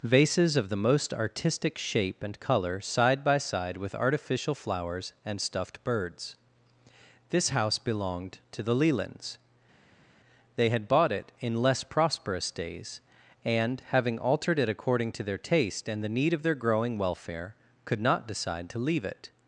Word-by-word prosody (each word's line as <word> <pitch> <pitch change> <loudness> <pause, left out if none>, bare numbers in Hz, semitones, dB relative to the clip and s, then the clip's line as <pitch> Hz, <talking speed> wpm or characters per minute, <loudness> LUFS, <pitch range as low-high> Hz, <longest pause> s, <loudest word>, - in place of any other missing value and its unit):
Vases 150 +6 +6
of 110 -8 +2
the 105 - -2
most 140 +7 +3
artistic 155 +9 -1
shape 95 -5 -1
and 105 0 -8
colour 95 -8 0
side 125 +5 +3
by 140 0 +5
side 95 -11 -3
with 100 +1 -7
artificial 135 +2 0
flowers 90 -5 -5
and 105 -1 -6
stuffed 90 0 -4
birds. 105 -9 -3 0.9
This 175 -2 +3
house 110 -5 +2
belonged 95 -5 -4
to 120 - -6
the 115 +2 +1
Lelands. 150 +2 0 1.2
They 115 -1 +3
had 115 -3 -1
bought - - +6
it - - -4
in 115 -1 -2
less 130 0 +4
prosperous 130 - 0
days, - - -9 0.4
and 115 +3 +1
having 125 -3 +2
altered 150 +5 +2
it 120 - +2
according 120 +1 0
to - - -7
their 100 -2 -3
taste 165 -8 0
and 105 -1 -4
the 110 +1 -3
need 145 +7 +2
of 165 -2 0
their 165 0 +3
growing 115 -3 0
welfare 90 0 -5 0.3
could - - -2
not - - +2
decide 85 +1 -5
to 115 - -7
leave 155 +6 0
it. - - -8
120 Hz, 160 wpm, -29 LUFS, 100-135 Hz, 1.2 s, Vases